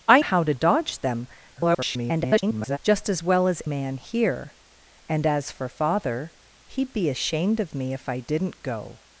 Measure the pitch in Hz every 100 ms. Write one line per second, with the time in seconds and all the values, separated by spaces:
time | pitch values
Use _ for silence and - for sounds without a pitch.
0 | - 262 - 180 156 135 160 262 320 -
1 | 131 117 123 - - - 170 170 127 123
2 | 120 165 131 131 - 110 107 139 - 202
3 | - 180 175 185 185 170 151 143 135 135
4 | - 233 214 127 147 - _ - - -
5 | - 156 151 147 - - 127 - 156 202
6 | 147 120 160 - - - - - 262 214
7 | 165 127 - 156 190 220 180 135 131 131
8 | - 127 120 156 180 - 135 113 104 107
9 | - -